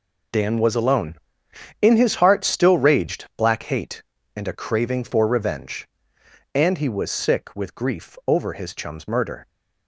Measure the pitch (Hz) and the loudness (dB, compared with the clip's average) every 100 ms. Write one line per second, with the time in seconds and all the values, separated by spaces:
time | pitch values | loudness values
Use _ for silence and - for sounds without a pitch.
0 | _ _ _ 110 104 113 113 110 120 135 | _ _ _ -2 0 2 2 2 2 0
1 | 78 80 _ _ _ - - _ 214 226 | -2 -12 _ _ _ -20 -20 _ 4 4
2 | 240 - 185 196 - - 180 175 135 135 | 2 4 4 4 0 2 4 6 4 2
3 | 80 - - - 110 113 - 127 78 - | 0 -8 -14 0 0 0 -2 -6 -4 -14
4 | _ _ _ - 95 - - 110 120 127 | _ _ _ -8 -8 -8 -2 -2 0 -4
5 | 120 117 110 120 101 73 67 - - _ | -2 0 2 0 -2 -6 -10 -14 -14 _
6 | _ _ _ _ _ 139 165 175 143 101 | _ _ _ _ _ 0 0 0 -2 -2
7 | 82 - - 139 - 101 95 - 123 90 | -4 -4 -2 -2 -2 -8 -8 -4 -6 -6
8 | - - - 160 107 82 90 - 78 78 | -12 -8 -2 -2 -2 -8 -10 -10 -10 -10
9 | 90 117 110 62 - _ _ _ | -4 -4 -4 -8 -16 _ _ _